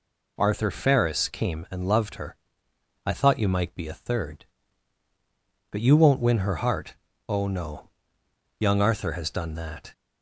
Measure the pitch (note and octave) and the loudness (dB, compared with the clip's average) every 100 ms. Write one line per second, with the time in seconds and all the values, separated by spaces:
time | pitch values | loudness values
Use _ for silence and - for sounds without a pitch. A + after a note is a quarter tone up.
0 | _ _ _ - G#2 G2+ G#2+ - C3 C#3 | _ _ _ 0 0 2 -2 0 2 2
1 | E2+ D#2 - - G2+ D#2+ E2 F2+ F2+ A2 | 2 -2 -6 -4 -4 -4 -8 -6 0 0
2 | G#2+ - E2 - _ _ _ _ _ _ | 0 -8 -12 -12 _ _ _ _ _ _
3 | - - C#3 C3+ G2+ F#2 F2 - D#2 D#2 | -6 2 2 4 0 0 -2 -4 -10 -8
4 | - A#2+ D2+ D2+ _ _ _ _ _ _ | -4 -4 -4 -10 _ _ _ _ _ _
5 | _ _ _ _ _ _ _ G#2+ A#2 D3+ | _ _ _ _ _ _ _ 0 4 6
6 | D#3 C3+ A#2+ A#2 F#2+ F2 B2 F2+ - - | 6 6 2 2 0 -2 -2 -2 -6 -20
7 | _ _ - G2+ G2+ F#2+ D#2+ - - _ | _ _ -4 -2 -2 -2 -6 -10 -14 _
8 | _ _ _ _ _ _ G#2 G2+ G#2 G#2+ | _ _ _ _ _ _ 0 2 2 0
9 | F2 D#2+ D#2+ - E2 D#2 D#2+ - - _ | -4 -4 -6 -6 -6 -6 -8 -10 -16 _
10 | _ _ | _ _